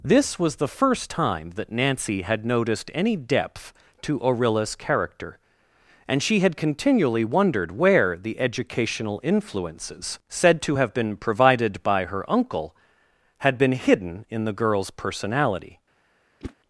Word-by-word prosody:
This 270 +3 +4
was 165 -4 0
the 145 - -1
first 260 - 0
time 90 - -2
that 110 0 -8
Nancy 120 -5 0
had 110 +3 -2
noticed 115 -2 -1
any 210 +8 0
depth 130 -7 -3 0.3
to 150 - -2
Orilla's 115 -4 +1
character, - - -3 0.7
and 135 +1 0
she 215 -2 +3
had 190 -3 +3
continually 150 - +2
wondered 180 - +1
where 180 - +5
the 110 +6 -8
educational 115 -4 -3
influences, 100 - -4
said 170 -3 +4
to 150 - -1
have 130 -6 +1
been 110 -4 -2
provided 115 -2 +3
by 100 -3 +1
her 95 +2 -7
uncle, 250 -1 -1 0.6
had 135 -3 +2
been 130 0 +4
hidden 95 -5 +1
in 110 -1 -5
the 110 - -2
girl's 100 -3 -1
personality. - - -3
120 Hz, 135 wpm, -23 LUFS, 105-155 Hz, 0.7 s, where